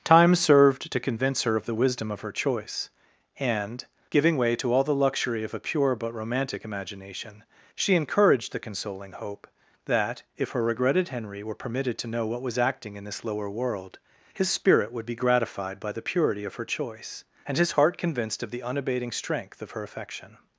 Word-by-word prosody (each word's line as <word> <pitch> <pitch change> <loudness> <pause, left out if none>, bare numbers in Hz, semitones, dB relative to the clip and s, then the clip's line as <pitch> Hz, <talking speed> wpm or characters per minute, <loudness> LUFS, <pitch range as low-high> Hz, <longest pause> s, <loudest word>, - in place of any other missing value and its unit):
Time 170 +2 +9
served 140 -6 +6
to 125 - +1
convince 130 +2 0
her 115 -3 +2
of 110 -1 -1
the 115 - -3
wisdom 120 -2 +1
of 105 - -6
her - - -6
choice; - - -2 0.5
and, 120 -2 -2 0.2
giving 160 +2 +4
way 120 -3 +2
to 120 0 -1
all 135 +1 +5
the 145 +1 +1
luxury 135 -5 +1
of 110 - -7
a - - -4
pure 140 -4 +1
but 115 0 -5
romantic 120 +4 -3
imagination, 100 +1 -8 0.3
she 195 - +3
encouraged 175 - +4
the - - -4
consoling 100 -2 -7
hope, 100 +1 -10 0.4
that, - - 0
if - - -2
her 115 - -1
regretted 125 +10 +2
Henry 105 -5 -7
were 110 0 -6
permitted 125 -1 -4
to - - -4
know 115 0 -2
what 120 +3 -4
was 125 -2 -4
acting 120 -4 0
in 100 - -11
this 105 0 -8
lower 105 -2 -4
world, 100 -4 -5 0.3
his - - 0
spirit 105 - +4
would 115 -2 -6
be 120 +1 -5
gratified 115 -6 0
by 105 - -5
the 115 - -7
purity 110 - 0
of 100 - -7
her - - -6
choice, - - -6 0.2
and 140 -1 -3
his 175 0 +4
heart 150 +4 +4
convinced 120 - -2
of - - -6
the 120 0 -6
unabating 125 -1 -2
strength - - -4
of - - -9
her - - -6
affection. - - -11
120 Hz, 195 wpm, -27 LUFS, 110-135 Hz, 0.5 s, Time